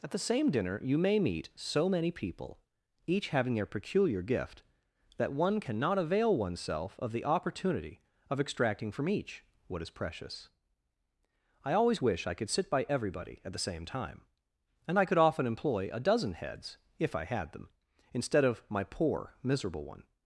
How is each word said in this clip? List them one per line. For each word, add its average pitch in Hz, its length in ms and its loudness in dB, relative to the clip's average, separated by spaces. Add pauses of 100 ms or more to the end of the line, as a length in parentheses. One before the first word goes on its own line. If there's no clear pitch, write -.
At 156 80 -8
the 208 80 -2
same 262 300 2
dinner 101 340 2
you 135 140 2
may 196 220 4
meet 95 360 0
so - 320 0
many 175 220 2
people, - 520 -8 (440)
each 190 240 0
having 127 240 2
their 104 140 0
peculiar 113 560 2
gift, 92 400 -2 (540)
that 117 160 -2
one 185 260 2
cannot 147 400 0
avail 196 360 2
oneself 87 640 -2
of 117 120 -4
the 120 140 -2
opportunity 151 760 -2 (280)
of 135 100 0
extracting 113 520 0
from 139 160 -4
each - 360 -4 (240)
what 87 140 -4
is 82 100 -8
precious. - 580 -8 (1120)
I 143 100 -2
always 226 280 4
wish 98 280 2
I 87 60 -2
could - 160 -4
sit - 200 -2
by 131 180 2
everybody 90 560 -2
at 95 100 -10
the - 120 -6
same 85 220 -6
time, - 360 -8 (640)
and 180 120 2
I 190 80 4
could 175 120 4
often 156 280 6
employ 113 440 0
a 117 100 -6
dozen 180 340 2
heads, - 420 -10 (220)
if - 160 0
I 78 100 -2
had 92 280 -4
them, 50 180 -14 (420)
instead 135 320 2
of 120 240 0
my 101 140 0
poor, 101 600 -2
miserable 98 420 -2
one. 78 220 -16 (200)